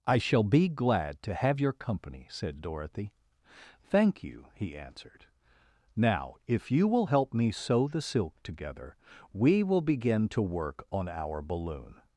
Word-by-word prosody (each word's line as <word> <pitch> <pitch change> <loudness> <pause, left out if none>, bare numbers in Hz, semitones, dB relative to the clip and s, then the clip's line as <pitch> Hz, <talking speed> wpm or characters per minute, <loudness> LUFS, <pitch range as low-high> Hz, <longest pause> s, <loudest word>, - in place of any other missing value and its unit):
"I 125 - +5
shall 115 0 +3
be 145 - +5
glad 120 - 0
to - - -5
have 140 +2 +1
your 140 -1 +2
company," 70 - -8
said 75 0 -8
Dorothy. 80 +6 -8 0.7
"Thank 200 -1 +3
you," - - -13
he 85 -9 -8
answered. 70 -3 -17 0.7
"Now, 105 - +1
if 120 +1 -2
you 180 +10 +5
will 235 -3 +3
help 135 -5 +2
me 115 -1 +2
sew 125 +5 +1
the 160 +1 -4
silk 125 - -3
together, 65 - -12 0.4
we 160 - +5
will 190 -2 +2
begin 120 -8 +1
to 115 - -1
work 90 -4 -5
on 95 -2 -3
our 75 -3 -6
balloon." 80 -4 -8
115 Hz, 160 wpm, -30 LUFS, -, 0.7 s, I